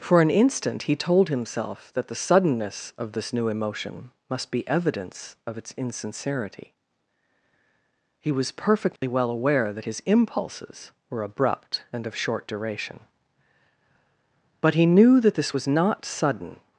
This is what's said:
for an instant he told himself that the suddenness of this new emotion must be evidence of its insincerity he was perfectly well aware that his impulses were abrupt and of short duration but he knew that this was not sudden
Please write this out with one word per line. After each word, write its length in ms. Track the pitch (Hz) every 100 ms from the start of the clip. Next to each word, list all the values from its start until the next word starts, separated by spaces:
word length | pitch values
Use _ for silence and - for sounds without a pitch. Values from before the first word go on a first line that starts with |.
for 180 | - 175
an 120 | 160
instant 520 | 180 262 - 123 117
he 120 | -
told 340 | 143 170 180 180
himself 640 | 131 113 - 110 107 -
that 140 | - 123
the 80 |
suddenness 760 | 113 - 185 180 117 104 - - -
of 140 | 113
this 180 | 110 -
new 160 | 120 113
emotion 600 | 107 107 107 101 - 123 _ _
must 200 | 127 -
be 180 | 123 -
evidence 680 | 151 170 101 95 - - -
of 140 | - 110
its 160 | - -
insincerity 960 | 127 - 107 - 143 139 101 - - _ _ _ _ _ _ _ _ _ _ _ _ _ _ _
he 120 | 151
was 200 | 135 131
perfectly 560 | - - 214 185 - 131
well 220 | 127 123
aware 420 | 117 131 143 107
that 140 | 104
his 180 | 110 110
impulses 880 | - 220 220 - - - - - - _ _
were 120 | 120
abrupt 600 | 104 - 131 - _ - -
and 160 | 120 113
of 80 |
short 320 | - - 113 -
duration 540 | 104 110 104 - - _ _ _ _ _ _ _ _ _ _ _ _ _ _ _ _
but 120 | 156
he 120 | 156
knew 340 | 170 180 240 254
that 160 | 220
this 220 | 175 143
was 140 | 139 139
not 380 | 147 190 -
sudden 540 | - - 151 107 85 87 _